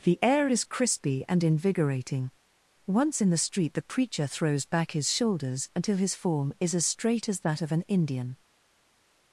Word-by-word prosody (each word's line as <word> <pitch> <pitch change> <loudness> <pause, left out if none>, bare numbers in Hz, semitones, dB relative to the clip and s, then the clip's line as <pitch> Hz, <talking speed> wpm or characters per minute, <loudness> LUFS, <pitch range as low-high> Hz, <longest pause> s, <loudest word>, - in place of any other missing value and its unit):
The 175 0 +4
air 280 +5 +5
is 240 -5 +2
crispy 145 - 0
and 175 -1 +2
invigorating. 150 -6 0 0.6
Once 265 +8 +2
in 195 -5 +4
the 165 -2 +3
street 165 -8 -1
the 160 - -3
preacher 210 - -2
throws 145 -1 -1
back 165 0 -1
his 145 -5 +1
shoulders 150 - -1
until 195 +3 0
his 190 -2 0
form 145 -6 -2
is 180 -2 -1
as 170 -3 +2
straight 230 +2 0
as 195 -3 -1
that 155 -3 -2
of 160 - -4
an 165 +2 +1
Indian. 135 -9 -1
170 Hz, 175 wpm, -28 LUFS, 145-200 Hz, 0.6 s, air